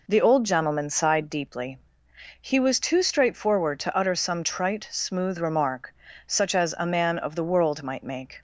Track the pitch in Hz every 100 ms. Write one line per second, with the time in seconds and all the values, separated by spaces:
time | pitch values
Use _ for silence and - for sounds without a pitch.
0 | - 214 - 269 214 170 156 151 147 -
1 | 156 156 151 151 139 123 127 131 _ _
2 | _ - - - - 269 262 254 - 349
3 | 359 - 247 - 220 208 160 143 - 190
4 | 185 175 - 170 165 - 185 214 - -
5 | - 185 185 175 165 160 139 127 - _
6 | - - - - 196 185 170 - 175 175
7 | 170 170 - 160 165 180 160 147 139 131
8 | 131 131 131 -